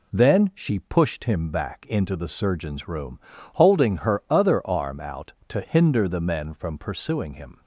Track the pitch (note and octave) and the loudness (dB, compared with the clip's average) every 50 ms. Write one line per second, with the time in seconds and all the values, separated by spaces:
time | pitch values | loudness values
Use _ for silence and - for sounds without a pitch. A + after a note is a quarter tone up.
0 | _ _ - F#2+ A#2+ C3+ E3 G3+ G#3 F#3+ _ - - - G#2+ F#2+ _ _ - F3 | _ _ 2 4 6 6 6 6 4 2 _ -8 -6 -4 -4 -4 _ _ 2 2
1 | D#3 A#2+ - - - B2 G#2+ E2+ E2 D#2+ D2+ D#2+ D2 C2 - _ - - A2 G#2 | 2 2 0 -6 -2 -2 0 0 -2 -2 -4 -4 -4 -6 -10 _ -10 -4 -2 -2
2 | G2 F2+ G2 E2 F2 E2 - - G#2+ G2 F#2 D#2+ - D2+ D2 C#2+ - - E2+ D#2 | 0 0 -2 -6 -6 -8 -6 -4 -2 -2 -2 -2 -6 -8 -8 -10 -8 -8 -8 -8
3 | C#2+ B1+ B1+ - _ - - - - - _ - D#3+ F#3+ G3+ E3 C3+ A2 F#2+ E2 | -8 -10 -12 -16 _ -20 -20 -20 -20 -16 _ 4 6 6 6 4 4 2 2 0
4 | - A#2 G2+ G2+ _ _ C#3+ F3 G3+ F#3+ C3+ F#2+ - - F#2+ E2 C#2+ C#2 C#2 C#2+ | 0 0 0 0 _ _ 2 2 4 2 0 0 0 -2 -2 -2 -2 -4 -6 -8
5 | D2 D2 C2+ C2+ D2 - - _ _ _ - G2+ - _ - E3 E3+ D#3+ C3+ A#2+ | -10 -10 -10 -10 -12 -16 -20 _ _ _ -8 -8 -6 _ 2 4 4 4 4 2
6 | G2+ F2+ F2 F2 E2+ F2 E2+ D#2 D2+ D#2 D#2 _ - E2+ D#2 D2+ - - F#2+ - | 0 0 0 -2 -2 -2 -2 -4 -6 -8 -10 _ -8 -8 -8 -8 -8 -10 -8 -8
7 | - - E3 D#3 F#2+ D2+ C#2+ - C#3 - - _ _ | -6 -6 -4 -4 -6 -8 -10 -14 -16 -16 -18 _ _